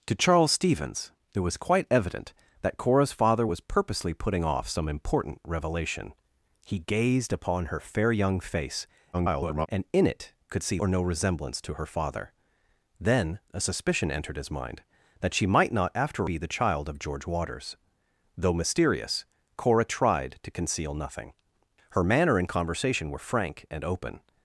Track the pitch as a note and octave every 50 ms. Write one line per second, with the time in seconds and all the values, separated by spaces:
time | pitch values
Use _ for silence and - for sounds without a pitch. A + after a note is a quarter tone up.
0 | _ - G#3 - - F#3 F3+ F3 D#3+ D3 - - - F#3 D3+ D2+ D2 B1 G#1 -
1 | - - _ _ _ _ _ G2+ F2+ F2 - - - - F2+ F#2+ - _ A#2 B2
2 | F#2 E2+ - - - - _ _ _ _ _ _ - F#2+ - - - B2 B2+ C#3
3 | C#3+ C#3 - - A2+ A2 A2+ A2+ A#2 A2 E2+ - _ - - G#2 G2 - G2+ -
4 | - F2+ D#2+ _ - A2 F#2+ F2 E2 D#2+ C#2+ C2 - - - F2 D#2 D2+ D2 D2+
5 | _ - - C#3+ - - - - _ - E2+ D#2+ D2+ D#2+ D#2+ E2+ D#2+ - - -
6 | G1+ G#1 - _ _ _ _ _ _ _ _ _ _ - G#2+ F#2 E2 - G2+ A2
7 | A#2 B2+ B2+ C3 A#2 - G2+ - - - F2 F2+ F2 D#2+ D#2+ D2+ - - - G#2+
8 | G#2+ A#2 A#2 G#2 G2 F#2+ F#2+ F#2 - - - F2 C#2+ B1+ - - - _ _ _
9 | _ _ - F2+ F2 F2+ E2 C#2 E2+ E2 D2+ D#2 D#2 - - F#2+ - _ - F#3
10 | F#3+ E2 - _ - - _ _ _ _ - G2 - - G2+ E2+ G#2 F#2+ F#2 F#2
11 | F2+ F2+ F2 D#2+ - F#2+ F2 D2+ C#2+ B1+ - - - - - - D#2 - - E2
12 | D#2 C#2+ - - G1+ - _ _ _ _ _ _ _ _ _ _ _ _ _ _
13 | F2 G#2 B2+ B2+ F2+ D#2+ F2 - _ _ - G#2 - - F#2 - - F3+ E3+ -
14 | - D#2 C#2 D2+ D2 - C#2 C#2+ C2+ - D2+ C#2 B1+ A#1 - - _ _ _ _
15 | _ _ _ _ - F#2 - - A2+ F#2 G2+ C#3+ F3 - - G#2 F2+ F2+ _ A#2
16 | C#3 D3 - - F#2+ D#2+ E2+ - - E2 - - B2 G#2+ E2+ D2 D2 D#2 D2+ D2
17 | - D#2 C#2+ C#2 - - E2+ F2 E2 - B1+ - - - - _ _ _ _ _
18 | _ _ _ _ _ _ _ - - F#2 E2+ - - - - - E3 C#3+ F#2+ B1+
19 | A1 - - - - _ _ _ _ _ _ - - B2+ A2+ A2+ A2 - - -
20 | C3+ A#2 F#2 C#2+ C2 C2 - - - - _ - E2+ - - - D#2 D2 D2 D2+
21 | D2+ C#2 - - A#1 C2 - _ _ _ _ _ _ _ _ _ _ _ - G2
22 | F2 F2+ A2+ D3 F3 E3+ B2 F#2 F2+ - - F2 E2+ E2 E2+ - - C3 B2 -
23 | D#2+ D2 C#2+ - - - - A#2 G2 D#2 - - - _ - D#2+ D2 E2+ F#2 -
24 | - A#1 - E2 _ _ _ _